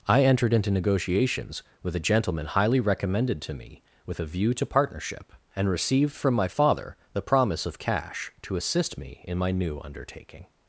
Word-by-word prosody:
I 135 Hz, -, +6 dB
entered 125 Hz, -3 st, +4 dB
into 105 Hz, -3 st, +3 dB
negotiations 95 Hz, +4 st, 0 dB, 0.2 s
with -, -, -4 dB
a 85 Hz, -3 st, -4 dB
gentleman 80 Hz, -8 st, +1 dB
highly 105 Hz, +10 st, +3 dB
recommended 100 Hz, -3 st, 0 dB
to 80 Hz, -, -6 dB
me 65 Hz, -, -15 dB, 0.2 s
with -, -, -8 dB
a 85 Hz, -, -3 dB
view 95 Hz, +10 st, 0 dB
to 120 Hz, -, -2 dB
partnership, 140 Hz, +1 st, -2 dB, 0.2 s
and 95 Hz, 0 st, 0 dB
received 135 Hz, -, +2 dB
from 135 Hz, -4 st, +1 dB
my 95 Hz, -6 st, +2 dB
father 145 Hz, +10 st, +1 dB, 0.2 s
the -, -, -3 dB
promise 130 Hz, -5 st, +2 dB
of -, -, -6 dB
cash -, -, -4 dB
to 95 Hz, -, -5 dB
assist 170 Hz, -, -1 dB
me -, -, -13 dB
in 90 Hz, 0 st, -4 dB
my 90 Hz, 0 st, 0 dB
new 85 Hz, -5 st, -2 dB
undertaking. 70 Hz, -1 st, -14 dB
100 Hz, 180 wpm, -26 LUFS, 90-130 Hz, 0.2 s, I